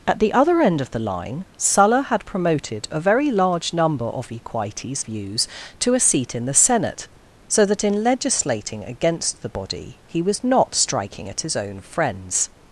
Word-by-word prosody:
At - - +1
the 215 -2 +2
other 330 +7 +4
end 170 - +3
of 130 - -8
the 120 - -5
line 110 - -7
Sulla 220 +7 +5
had 220 -5 -1
promoted 160 - -3
a 155 - -4
very 220 - +2
large 185 -8 0
number 160 -7 0
of 120 +1 -8
Equites 115 +2 -7
views 110 0 -3 0.3
to 245 +1 +3
a 255 - +1
seat 125 - +4
in 120 0 -5
the 140 +2 -4
Senate, 235 - +5 0.4
so 215 -2 +5
that 210 +1 -1
in 205 0 0
legislating 235 - 0
against 165 +7 -2
the 120 - -8
body 95 -2 -9
he 165 - -3
was 205 +6 -2
not 255 0 +2
striking - - 0
at - - -4
his 160 -2 -4
own 100 -1 -7
friends. 90 0 -2
160 Hz, 180 wpm, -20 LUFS, -, 0.4 s, Sulla